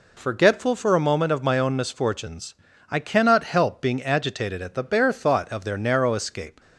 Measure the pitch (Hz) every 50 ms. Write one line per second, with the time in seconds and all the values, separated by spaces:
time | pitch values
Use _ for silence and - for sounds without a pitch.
0 | _ _ _ - - 135 117 - 165 202 220 - - 254 247 - - 214 190 165
1 | 151 147 147 151 160 156 156 139 131 135 127 131 131 131 135 131 123 - - -
2 | 135 113 104 - - 90 82 85 - - - _ _ _ _ _ _ _ - 156
3 | 147 - - 208 226 233 226 220 220 - - 180 165 120 - _ - 127 123 131
4 | 127 135 139 151 143 139 - - 110 101 95 87 90 90 - 127 127 - 208 220
5 | 247 262 220 - - 151 139 104 87 - 110 107 95 107 101 98 107 120 127 131
6 | 131 123 113 104 - - _ 98 82 78 _ - _ _ _